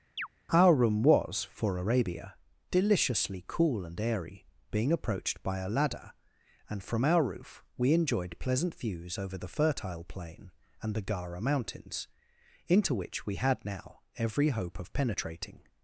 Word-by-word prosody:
Our 175 +1 +9
room 115 -4 +3
was, 100 - +5
for 100 -5 -3
Arabia, 105 -2 -1 0.4
deliciously 155 - +3
cool 145 - +1
and 85 +3 -9
airy, 100 -4 -3 0.3
being 115 +8 +1
approached 115 - -2
by 95 0 -2
a 95 - -4
ladder, 135 +5 -1 0.6
and 105 -2 -6
from 115 +5 -1
our 165 +3 +5
roof 95 -10 -7
we 125 +5 +4
enjoyed 90 - 0
pleasant 130 +7 0
views 90 -6 -5
over 95 -1 -5
the 90 -1 -10
fertile 110 - 0
plain 85 +2 -12 0.3
and 110 -1 -3
the 110 - -1
Gara 90 -3 -5
mountains, 135 0 -2 0.6
into 180 -7 +4
which 90 -4 -5
we 100 -1 -3
had 130 0 +1
now 100 -4 -9 0.2
every 115 +7 +1
hope 90 - -3
of 90 - -11
penetrating. 95 -11 -4
110 Hz, 150 wpm, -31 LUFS, 90-135 Hz, 0.6 s, Our